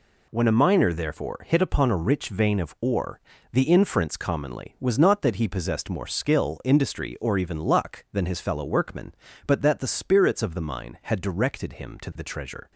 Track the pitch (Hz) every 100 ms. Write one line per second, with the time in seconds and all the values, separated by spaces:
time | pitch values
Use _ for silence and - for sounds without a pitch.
0 | _ _ _ 117 117 110 156 202 101 82
1 | 78 - 67 50 - 170 180 147 131 92
2 | 85 147 - 98 107 101 82 - 127 110
3 | 50 - _ - _ 123 135 175 196 -
4 | 82 - - 80 69 57 50 _ 127 113
5 | 175 208 135 95 110 95 85 78 - 82
6 | 58 - - 151 76 78 127 143 131 -
7 | 62 60 113 98 85 80 87 170 - -
8 | _ 101 87 87 - 76 73 120 - 71
9 | 50 _ - - - 143 147 143 123 -
10 | - 196 170 - 101 85 78 62 57 58
11 | - 104 95 87 131 - 78 - 58 55
12 | - 78 76 - 65 - -